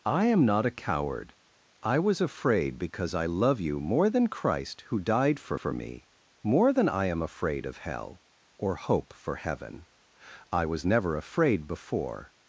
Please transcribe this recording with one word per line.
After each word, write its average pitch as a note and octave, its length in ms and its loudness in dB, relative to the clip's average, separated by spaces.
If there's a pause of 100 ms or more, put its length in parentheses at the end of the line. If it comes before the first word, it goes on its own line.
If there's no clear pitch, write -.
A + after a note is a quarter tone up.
I D3+ 220 2
am G#3 220 6
not G#2 180 4
a A#2+ 60 2
coward; C#2+ 640 -4 (480)
I B2 160 2
was G3 220 2
afraid E2+ 580 0
because F2 340 -4
I E2 140 -2
love G#2+ 340 2
you D2 180 -2
more A2+ 300 2
than A#3 240 2
Christ D2 540 -4
who A2+ 120 -2
died B2+ 400 2
for - 200 -6
for C#2+ 200 -4
me, A#1+ 340 -10 (340)
more D#3 320 4
than E3+ 160 4
I F#2+ 180 0
am E2 140 0
afraid D2+ 460 -2
of C2 120 -8
hell, A1+ 420 -8 (360)
or F#2+ 200 -2
hope - 360 0
for - 220 -8
heaven. C2+ 520 -8 (680)
I E2+ 140 0
was D#2+ 180 -4
never F2+ 320 2
afraid G2 500 0
before. C#2+ 680 -6 (160)